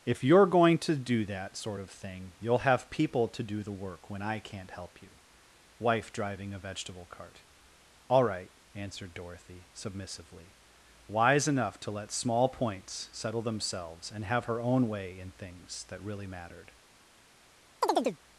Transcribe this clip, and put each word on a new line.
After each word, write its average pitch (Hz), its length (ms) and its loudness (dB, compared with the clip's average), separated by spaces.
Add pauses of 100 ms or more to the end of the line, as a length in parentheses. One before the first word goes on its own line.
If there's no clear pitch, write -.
"If 120 200 0
you're 180 240 10
going 170 320 8
to 165 160 0
do 120 300 0
that 98 300 -8
sort 104 240 -6
of 98 140 -10
thing, 92 480 -12
you'll 117 200 2
have 127 320 4
people 139 360 2
to - 160 -8
do 104 220 -6
the 104 80 -8
work 92 360 -10
when 101 120 -8
I 107 180 -4
can't 95 320 -14
help - 320 -14
you. 95 140 -20 (600)
wife 113 360 0
driving 101 400 -6
a 98 60 -10
vegetable 92 480 -12
cart!" - 360 -18 (680)
"All 131 140 8
right," 95 300 -2 (200)
answered 98 400 -10
Dorothy, 90 600 -16
submissively, 92 800 -12 (540)
wise 127 400 6
enough 123 320 0
to - 100 -6
let 104 220 -8
small 123 340 2
points - 640 -4
settle 113 300 -4
themselves 95 680 -6
and 107 140 -8
have 117 220 0
her 117 160 -4
own 123 260 4
way 95 320 -6
in 92 140 -12
things 87 560 -14
that 90 120 -10
really 101 260 -8
mattered. 87 440 -14 (1700)